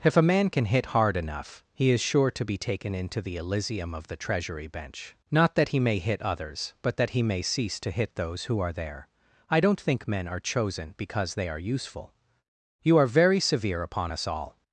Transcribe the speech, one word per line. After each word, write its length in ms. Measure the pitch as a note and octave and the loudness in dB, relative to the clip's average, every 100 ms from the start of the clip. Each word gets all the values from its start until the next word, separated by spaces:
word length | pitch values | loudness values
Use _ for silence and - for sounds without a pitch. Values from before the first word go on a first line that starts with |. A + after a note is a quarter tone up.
If 140 | D#3 E3+ | 6 6
a 60 | |
man 260 | E3 F#3+ G3+ | 6 4 2
can 160 | - | 2
hit 220 | A2 B2+ - | 2 2 2
hard 280 | A#2 G#2+ | 2 4
enough 480 | F2+ D#2 D2 - - _ | 2 -4 -6 -10 -18 _
he 160 | - C3 | 0 4
is 100 | A#2+ | 4
sure 300 | - D3 C3 | 4 2 2
to 140 | - | 0
be 120 | A2 G2+ | -4 -4
taken 380 | - F#2+ G#2 | -4 -4 -4
into 260 | F#2+ F#2 A2+ | -4 -4 -4
the 160 | F#2+ F2 | -4 -6
elysium 560 | E2+ G#2 - G#2 E2+ | -2 -2 -2 -4 -4
of 140 | D#2+ D#2 | -6 -8
the 80 | |
Treasury 520 | E2 - F#2+ E2+ D#2 D#2 | -10 -4 -4 -4 -8 -8
bench, 480 | E2 D2+ - - _ _ | -12 -12 -14 -18 _ _
not 240 | D3+ E3 | 2 4
that 160 | - D3+ | 2 2
he 100 | C#3 | 2
may 200 | B2 G2+ | 2 2
hit 220 | G2+ G2+ | -2 -2
others, 500 | G#2 F2 D#2 D2 - _ | -2 -4 -6 -8 -12 _
but 160 | C3 - | -4 0
that 140 | A#2+ | -2
he 120 | B2 | 0
may 180 | A2+ F#2 | 0 0
cease 360 | - - A2 - | -2 -4 -4 -4
to 120 | G#2 | -4
hit 240 | F2 A2 | -2 -2
those 300 | - E2+ E2+ | -2 -6 -6
who 140 | - A2 | -4 -2
are 140 | F2 | -2
there. 340 | E2 D#2+ C#2+ - _ _ _ _ | -4 -8 -10 -16 _ _ _ _
I 100 | D#3+ | 2
don't 220 | F#3+ G3 | 4 2
think 260 | - B2+ - | 0 0 0
men 200 | G2+ F2 | -2 -2
are 120 | F2+ | -6
chosen 560 | - B2+ G#2+ F2+ D#2+ - | -2 0 0 -4 -10 -10
because 380 | G#2+ G#2+ F#2 | -6 -2 -2
they 120 | - F2 | -2 -4
are 240 | D#2 F#2 | -4 -4
useful." 420 | C3 - D#2+ D2 _ _ _ _ _ _ _ | -4 -6 -12 -14 _ _ _ _ _ _ _
"You 160 | D#3 E3 | 4 6
are 220 | C3 C3 | 6 6
very 200 | F3+ G3 | 4 4
severe 440 | - C3+ G2+ F2 | 0 0 0 -2
upon 280 | E2+ G2+ E2+ | -4 -4 -4
us 160 | D#2+ | -4
all." 320 | - D#2+ C#2 _ _ | -6 -6 -8 _ _